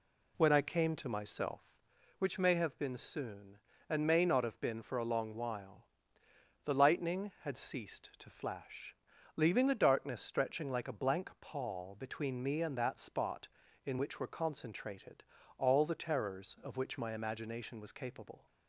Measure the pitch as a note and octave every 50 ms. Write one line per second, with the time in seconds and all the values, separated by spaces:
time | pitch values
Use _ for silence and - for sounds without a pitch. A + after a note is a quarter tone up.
0 | _ _ _ _ _ _ _ - D#3+ D3+ D3 D3 C#3+ - - E3+ D#3+ D#3+ D#3+ -
1 | - B2+ A2+ G#2 G#2 - - - G2+ - - - _ _ _ _ _ _ _ _
2 | _ _ _ _ F#3+ F3+ - - F3+ F3+ F3 E3+ E3+ D#3 - _ D3+ C3+ B2+ A#2+
3 | - - - D#3 C3+ A#2 G2+ G2+ G2+ G2 G2+ G2+ _ _ _ _ _ _ D#3+ D3+
4 | D3+ D3+ D#3+ E3+ F3+ F3 D#3 B2+ A#2+ A2+ - _ - B2 A2+ A2+ A2+ - C3 B2
5 | A#2 A#2 A#2 A2+ A2+ A2 G#2+ A2+ A#2+ A#2+ A2 G2+ G2 G2 G2 G2 _ _ _ _
6 | _ _ _ _ _ _ _ _ _ _ _ _ _ - C#3 C3+ C#3+ D3 E3+ -
7 | E3+ E3 F3+ F#3 G3+ G3+ - _ - D3+ B2+ - - - - B2+ G#2+ - - -
8 | - - - _ - - - - - A#2+ F#2+ F2+ - - - - - - - _
9 | _ _ _ - - - _ - D#3 E3+ F3+ A#3+ C4 C4+ C4+ G#3 E3+ C#3+ C3 -
10 | - C#3+ B2 - - - - C#3+ C3+ - - - D#3 C#3 B2+ B2 A#2 - A#2 -
11 | B2+ C3 C#3 - F#3+ - - _ - - - D3 B2+ A2+ F#2+ F2+ F2+ F#2+ G2+ G#2+
12 | C3 B2+ - - D3+ C3+ B2+ B2 B2+ C#3 D3 D#3 E3 D#3+ C#3 B2 A#2 B2+ - -
13 | - - _ D3 A#2 F#2+ - - - - _ _ _ _ _ _ _ C#3 B2+ B2
14 | C#3 C#3+ - - C3+ - - - E3 D#3+ C#3+ - - A#2 G#2 - - A2 G2 F#2
15 | - - - - - _ - - - - - - C3+ B2+ C3 C#3+ D3+ D3+ E3 -
16 | - D#3+ D#3 C3+ A2 G2+ F#2+ F#2+ G2 - - - - C3+ G#2 B2+ C3 B2+ - -
17 | A#2+ A2+ A2 A2 A2 A2 A2+ G#2+ A2+ G#2+ A2+ A#2+ A#2+ - B2+ A2 G#2 G#2 - -
18 | C3+ B2 B2+ - G#2 - - - _ _ _ _ _